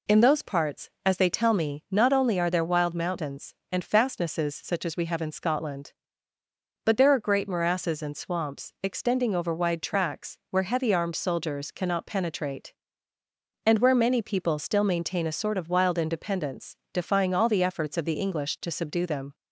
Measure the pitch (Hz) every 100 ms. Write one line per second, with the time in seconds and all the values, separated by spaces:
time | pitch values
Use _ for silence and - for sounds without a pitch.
0 | - 214 240 294 - 180 156 - - _
1 | 190 185 180 - 226 208 151 143 _ 190
2 | 247 269 254 185 175 170 170 175 175 170
3 | 170 185 151 139 - _ _ 180 - 214
4 | 262 - 170 - 147 - - 170 170 -
5 | 165 165 156 - 170 156 156 139 143 _
6 | _ _ _ _ _ _ _ _ - 226
7 | 277 269 - 202 202 180 170 180 - 156
8 | 151 147 - 175 151 143 - _ 196 -
9 | 240 254 233 180 170 165 175 170 - 202
10 | 165 - - - _ 185 185 247 254 180
11 | 170 160 - 170 165 143 147 - 180 175
12 | - 202 175 - 143 135 - _ _ _
13 | _ _ _ _ _ _ - 220 247 254
14 | 233 254 - 190 175 151 - 208 208 175
15 | 165 185 160 156 214 208 165 180 185 170
16 | 156 160 - 190 147 139 - - _ 180
17 | - 196 190 180 226 202 180 - 151 -
18 | 151 156 196 165 143 - - - 156 170
19 | 175 143 135 - _